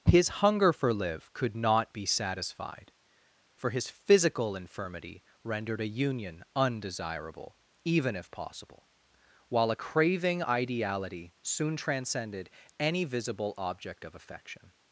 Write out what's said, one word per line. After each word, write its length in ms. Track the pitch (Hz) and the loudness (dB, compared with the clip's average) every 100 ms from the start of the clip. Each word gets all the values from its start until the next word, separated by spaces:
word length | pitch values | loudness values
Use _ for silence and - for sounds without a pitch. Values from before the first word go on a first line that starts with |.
His 220 | - 175 175 | 8 6 4
hunger 460 | - 202 208 190 | 4 4 6 4
for 200 | 156 127 | 4 0
live 380 | 107 90 80 - | 2 0 -4 -10
could 220 | - 120 | -4 -4
not 380 | 110 113 110 110 | 0 4 4 2
be 120 | 110 | -6
satisfied, 880 | 95 - 98 92 - - - - - _ _ _ _ _ _ | -2 -2 -2 -4 -8 -8 -12 -12 -20 _ _ _ _ _ _
for 140 | _ 123 | _ -2
his 200 | 120 - | -2 -6
physical 640 | - - 202 165 - 110 | -10 6 8 8 2 -2
infirmity 680 | 95 90 - 95 87 87 87 _ _ | -4 -8 -10 -8 -8 -12 -16 _ _
rendered 360 | 113 107 110 110 | -6 -6 -4 -4
a 80 | 110 | -4
union 560 | 110 139 127 98 82 - | 0 0 -2 -8 -12 -6
undesirable, 1000 | 131 131 113 101 90 85 80 80 - - _ _ _ | 0 2 0 -8 -6 -6 -6 -8 -12 -14 _ _ _
even 300 | 170 165 127 | 0 2 0
if 140 | 98 - | -4 -10
possible, 560 | - 80 - - - _ _ _ _ _ _ _ | -10 -10 -10 -18 -20 _ _ _ _ _ _ _
while 220 | 120 113 | 2 2
a 40 | |
craving 680 | 113 - 156 160 185 180 175 165 | 0 0 2 2 2 0 -2 0
ideality 880 | 123 123 120 104 98 92 90 85 _ | 0 0 -2 -2 -2 -6 -10 -14 _
soon 340 | - - 156 160 | -8 -2 -2 -2
transcended 720 | - 135 123 131 110 98 90 - - - | -4 -4 -4 -4 -4 -8 -10 -16 -20 -4
any 240 | 151 180 | -2 0
visible 500 | 165 123 117 104 104 101 | -2 -2 -4 -4 -4 -2
object 460 | 92 90 95 - | -6 -6 -10 -12
of 120 | 82 87 | -14 -16
affection. 560 | - - - - 92 _ _ | -16 -16 -14 -18 -20 _ _